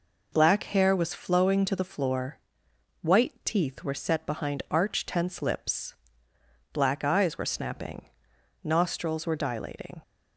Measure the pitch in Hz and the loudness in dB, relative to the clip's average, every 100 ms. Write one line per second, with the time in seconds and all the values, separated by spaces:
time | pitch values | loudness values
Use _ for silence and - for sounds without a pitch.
0 | _ _ _ 156 156 202 - 196 190 190 | _ _ _ 4 6 4 2 2 4 2
1 | 165 - - 180 185 196 196 190 180 - | 0 -4 0 2 4 2 0 0 -4 -2
2 | 131 131 127 - _ _ _ _ _ _ | 0 0 -4 -10 _ _ _ _ _ _
3 | 160 196 254 _ - 208 143 - 175 139 | 4 4 4 _ -4 0 0 -2 -6 -4
4 | - 160 - 151 147 143 - 160 208 - | -2 -2 -2 -4 -4 -4 0 0 0 -2
5 | - 175 180 - 135 - - - - _ | -2 -2 -2 -2 -2 -2 -4 -8 -10 _
6 | _ _ _ _ _ _ _ 156 131 143 | _ _ _ _ _ _ _ 0 0 0
7 | 143 175 185 - - - 127 123 - - | 0 2 0 -2 -6 -4 -6 -6 -10 -10
8 | - _ _ _ _ _ 156 160 175 - | -16 _ _ _ _ _ 0 2 2 -2
9 | 165 160 165 156 139 117 - - - - | -4 -2 -2 -2 -2 -4 -6 -10 -12 -14
10 | _ _ _ | _ _ _